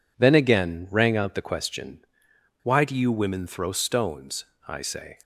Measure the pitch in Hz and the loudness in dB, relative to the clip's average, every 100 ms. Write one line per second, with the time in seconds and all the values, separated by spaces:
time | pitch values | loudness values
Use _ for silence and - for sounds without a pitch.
0 | _ _ 123 151 127 107 87 82 92 104 | _ _ 6 6 6 2 2 -6 -4 2
1 | 117 110 98 98 - 82 - - - - | 2 2 -2 -6 -6 -6 -6 -10 -14 -16
2 | _ _ _ _ _ _ 120 135 147 131 | _ _ _ _ _ _ 0 2 2 0
3 | 123 110 101 95 87 - 87 95 - 123 | 0 0 -2 -2 -8 -6 -6 -4 -2 -2
4 | 101 71 67 - - _ - 71 - - | -2 -6 -12 -14 -14 _ -14 -10 -10 -10
5 | 76 - | -14 -20